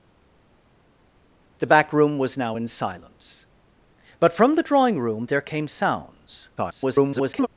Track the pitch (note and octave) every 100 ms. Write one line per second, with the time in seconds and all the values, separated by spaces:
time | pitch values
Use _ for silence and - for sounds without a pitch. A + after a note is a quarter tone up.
0 | _ _ _ _ _ _ _ _ _ _
1 | _ _ _ _ _ _ C3 D#3 D3+ D3+
2 | D3 D3 C3 C3+ A#2 A2+ A#2 - A2 F#2
3 | - _ - - - _ _ _ _ _
4 | _ _ E3+ - A#3+ D#4+ D#4+ C#4+ B3+ F3
5 | A#2 A2 A#2+ C#3+ - D3+ D3+ - F#3+ G#2+
6 | C#2 - - - - - F#2+ - C3+ C3+
7 | C#3 C#3 C3+ - B3+